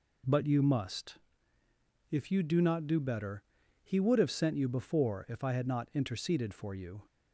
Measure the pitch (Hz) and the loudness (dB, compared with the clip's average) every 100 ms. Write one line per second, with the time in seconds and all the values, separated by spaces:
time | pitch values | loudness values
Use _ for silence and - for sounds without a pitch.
0 | _ _ 131 143 147 143 143 127 98 - | _ _ 0 0 4 4 4 2 -2 -12
1 | - - _ _ _ _ _ _ _ _ | -14 -20 _ _ _ _ _ _ _ _
2 | _ 151 - 190 151 170 170 165 151 160 | _ -6 -2 -2 2 4 4 2 0 0
3 | 131 113 101 101 _ _ _ _ _ 190 | 0 -4 -6 -8 _ _ _ _ _ 0
4 | 202 247 160 - 160 147 131 123 - 165 | 4 4 4 2 0 0 -2 -2 -2 0
5 | 123 95 - 117 131 123 127 123 117 147 | 2 -2 -8 -6 -4 -2 -2 -4 -2 -4
6 | 127 117 - 160 113 - 104 95 90 104 | -2 -4 -2 -2 -2 -6 -8 -8 -8 -12
7 | - _ _ | -16 _ _